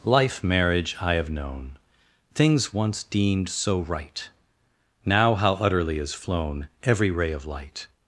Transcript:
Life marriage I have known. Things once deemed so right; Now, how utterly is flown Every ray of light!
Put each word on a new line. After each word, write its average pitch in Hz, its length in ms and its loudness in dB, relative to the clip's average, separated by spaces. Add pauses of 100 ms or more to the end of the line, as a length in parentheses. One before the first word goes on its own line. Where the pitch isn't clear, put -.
Life 131 400 2
marriage 87 560 2
I 87 140 0
have 82 160 0
known. 67 480 -8 (560)
Things 151 420 2
once 107 300 -2
deemed 98 460 0
so 92 320 -2
right; 78 480 -8 (760)
Now, 107 300 4
how 98 200 2
utterly 90 440 0
is 71 160 -6
flown 76 540 -4 (160)
Every 107 260 2
ray 85 220 -2
of 71 140 -8
light! 71 420 -12 (200)